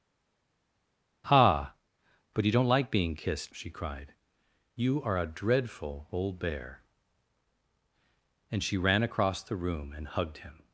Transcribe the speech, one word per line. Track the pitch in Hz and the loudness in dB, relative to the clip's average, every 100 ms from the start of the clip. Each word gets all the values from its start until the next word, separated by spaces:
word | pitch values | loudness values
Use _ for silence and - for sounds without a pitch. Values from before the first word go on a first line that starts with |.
| _ _ _ _ _ _ _ _ _ _ _ _ - | _ _ _ _ _ _ _ _ _ _ _ _ 4
"Ah! | 139 113 73 69 _ _ _ _ _ _ | 8 8 6 -4 _ _ _ _ _ _
but | - | 0
you | 104 | 2
don't | 117 127 | 4 4
like | 131 135 | 2 2
being | 107 85 | 0 0
kissed," | 78 - 76 - | -2 -4 -4 -8
She | - 82 | -14 -14
cried. | - 82 71 71 _ _ _ _ _ _ | -8 -8 -8 -14 _ _ _ _ _ _
"You | - 123 143 | -4 -2 -2
are | 120 92 | 0 -2
a | 85 | -2
dreadful | 78 101 131 120 - 76 71 76 | -4 0 0 0 -10 -10 -10 -8
old | 90 98 90 | -4 -4 -4
bear." | 87 73 62 67 _ _ _ _ _ _ _ _ _ _ _ _ _ _ _ _ _ | -6 -6 -10 -18 _ _ _ _ _ _ _ _ _ _ _ _ _ _ _ _ _
And | 104 | -4
she | - 98 | -2 0
ran | 92 101 | 4 4
across | 113 - 98 92 | 2 2 0 0
the | - 98 | -8 -4
room | 87 82 71 | -4 -4 -6
and | 73 78 | -10 -6
hugged | - 85 76 | -4 -4 -6
him. | 78 - _ | -18 -20 _